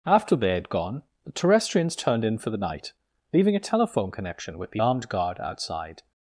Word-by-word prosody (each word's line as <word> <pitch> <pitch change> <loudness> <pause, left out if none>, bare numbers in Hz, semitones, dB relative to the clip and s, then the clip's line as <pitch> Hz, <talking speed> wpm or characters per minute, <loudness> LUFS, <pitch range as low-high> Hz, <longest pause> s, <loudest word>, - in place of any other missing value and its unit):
After - - +5
they 95 -1 +1
had 90 - -5
gone, 120 - -3 0.2
the - - -13
Terrestrians 195 -3 +3
turned 115 -2 +1
in 110 0 0
for 120 - -5
the 110 - -4
night, 100 - -6 0.4
leaving 195 +5 +5
a - - +2
telephone 225 - +1
connection 90 -3 -9
with - - -10
the 110 - -1
armed 125 +1 +1
guard 90 -2 -2
outside. - - -7
120 Hz, 190 wpm, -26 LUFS, -, 0.4 s, After